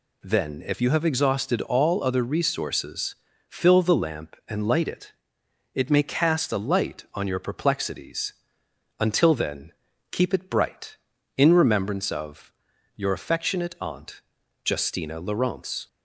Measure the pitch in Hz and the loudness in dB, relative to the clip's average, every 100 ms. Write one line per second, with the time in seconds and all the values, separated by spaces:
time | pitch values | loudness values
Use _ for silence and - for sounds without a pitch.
0 | _ _ 95 104 78 73 90 98 123 151 | _ _ 0 2 2 -6 -6 0 0 2
1 | 165 127 139 135 - 110 - 123 156 180 | 0 0 0 0 -2 -4 0 0 2 0
2 | 131 123 120 156 160 - 76 - 73 78 | 0 0 0 -2 -2 -4 -4 -4 -6 -8
3 | - - _ _ _ - 175 185 170 139 | -10 -10 _ _ _ 2 6 6 4 2
4 | 80 78 78 - - 104 107 143 113 - | 0 -6 -12 -18 -8 -4 0 0 -2 -8
5 | - _ _ _ _ _ _ - 131 147 | -18 _ _ _ _ _ _ -4 2 2
6 | 147 - 165 160 - 104 110 185 78 - | 2 0 0 0 -2 -4 0 0 0 -6
7 | - - 98 92 - - 143 135 - 73 | -10 -4 -2 -2 -6 0 0 0 -6 -8
8 | 69 - - _ _ _ _ _ _ _ | -12 -10 -10 _ _ _ _ _ _ _
9 | 110 - 165 127 78 71 76 _ _ _ | -2 4 4 4 0 -6 -16 _ _ _
10 | _ - 180 185 - 110 80 - - - | _ 0 0 0 0 0 0 -2 -18 -18
11 | _ _ _ - 147 175 139 104 95 98 | _ _ _ 4 6 8 6 4 0 -4
12 | - 76 76 73 - _ _ _ _ - | -4 -6 -6 -12 -20 _ _ _ _ -4
13 | 98 92 - 165 - 180 175 - 87 67 | -2 -2 -2 -2 -2 -4 -4 -6 -8 -8
14 | 76 - _ _ _ _ - 95 - - | -16 -20 _ _ _ _ -4 -2 -2 -4
15 | 78 80 90 104 127 71 - - - _ | -6 -6 -4 -2 -2 -2 -10 -12 -12 _